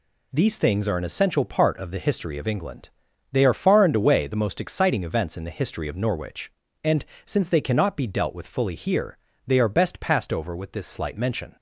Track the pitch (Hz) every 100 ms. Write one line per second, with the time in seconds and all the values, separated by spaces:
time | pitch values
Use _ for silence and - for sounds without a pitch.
0 | _ _ _ 131 214 - 135 101 104 90
1 | 87 - 196 - 127 - 131 - 90 90
2 | - - 82 71 87 104 71 62 - _
3 | _ _ _ 135 135 - 190 208 185 113
4 | 113 110 73 107 104 - 98 - 190 117
5 | 85 110 87 - 80 - 135 - 76 82
6 | 110 82 71 - - _ _ _ 156 156
7 | - - - 208 185 165 120 127 196 -
8 | 120 98 80 87 - - 107 82 196 160
9 | 60 - _ _ - 131 113 107 180 -
10 | - 143 - 95 80 85 98 107 - -
11 | 95 98 123 117 85 _